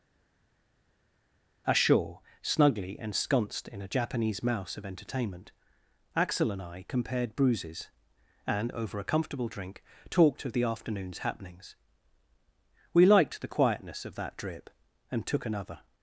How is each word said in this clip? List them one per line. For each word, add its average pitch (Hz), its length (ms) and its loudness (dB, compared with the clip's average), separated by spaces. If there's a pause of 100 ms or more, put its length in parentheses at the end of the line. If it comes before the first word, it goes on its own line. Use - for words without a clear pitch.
(1700)
Ashore, 95 540 2 (220)
snugly 104 580 2
ensconced - 680 -2
in 101 140 -10
a 98 60 -8
Japanese 117 560 -2
mouse 113 340 -4
of 98 80 -10
entertainment, 98 680 -6 (640)
Axel 160 360 0
and 95 100 -4
I 87 260 -10
compared 123 480 -2
bruises, 110 540 0 (560)
and 110 260 0
over 107 280 -4
a 98 40 -6
comfortable 135 440 -2
drink 98 340 -10 (280)
talked 156 340 4
of 123 80 -4
the 120 120 2
afternoon's 104 560 -4
happenings. - 560 -8 (1160)
We 175 140 10
liked 190 340 6
the - 80 -8
quietness - 560 0
of 95 120 -10
that 95 200 -6
drip 87 340 -10 (400)
and 117 160 -2
took - 200 -2
another. 101 340 -4 (220)